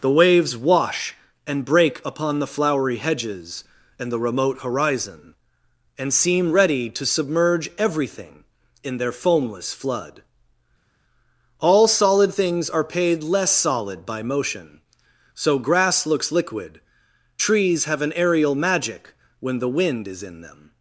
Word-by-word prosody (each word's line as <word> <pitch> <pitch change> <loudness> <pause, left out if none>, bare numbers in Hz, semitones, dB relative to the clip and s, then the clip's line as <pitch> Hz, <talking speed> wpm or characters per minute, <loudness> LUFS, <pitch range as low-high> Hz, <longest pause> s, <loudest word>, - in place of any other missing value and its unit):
The 135 - +1
waves 170 -3 +5
wash 165 +8 +1 0.3
and 140 -1 -4
break 155 +2 +3
upon 150 -1 -4
the 140 - -3
flowery 140 -3 -1
hedges 105 - -5 0.4
and 125 -1 -7
the 120 - -2
remote 130 +3 -2
horizon, 130 +1 -3 0.6
and 135 +1 -6
seem 175 +6 +3
ready 150 -11 +3
to 130 +5 -7
submerge 165 +4 +1
everything 155 - -4 0.4
in 130 -3 -6
their 125 0 -3
foamless 125 - -1
flood. - - -8 1.4
All 200 +7 +6
solid 200 -2 +4
things 175 -4 -2
are 160 - 0
paid 170 0 -1
less 190 +3 +2
solid 100 - 0
by 110 +1 -7
motion, 105 - -5 0.5
so 145 -3 0
grass 185 +6 +3
looks 155 -1 -1
liquid, 175 0 -4 0.6
trees 190 -7 +2
have 150 -1 -3
an 150 0 -1
aerial 165 -5 +2
magic 150 -6 -2 0.3
when 130 -1 -4
the 125 0 -3
wind 125 - -2
is 95 +1 -12
in 85 -4 -15
them. 75 -2 -22
145 Hz, 135 wpm, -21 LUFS, 125-175 Hz, 1.4 s, All